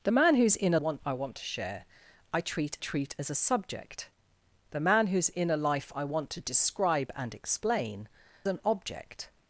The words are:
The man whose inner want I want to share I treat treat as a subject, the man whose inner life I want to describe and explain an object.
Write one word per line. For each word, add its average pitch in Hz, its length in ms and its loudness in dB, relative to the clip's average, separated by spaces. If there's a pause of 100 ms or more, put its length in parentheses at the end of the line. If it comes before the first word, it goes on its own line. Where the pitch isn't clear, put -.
The 208 80 2
man 302 240 6
whose 233 220 6
inner 170 220 4
want 151 320 0
I 139 60 0
want 131 240 -4
to - 60 -12
share 95 440 -6 (460)
I 170 80 0
treat - 360 -4
treat - 420 -4
as 143 120 -6
a 147 60 -4
subject, - 760 -4 (640)
the 151 80 -2
man 208 260 4
whose 185 300 2
inner 170 200 2
life 147 380 0
I 143 100 -4
want 147 260 -4
to - 100 -10
describe 151 760 0
and 123 180 -6
explain 110 760 -4 (400)
an 185 180 -2
object. - 640 -4 (200)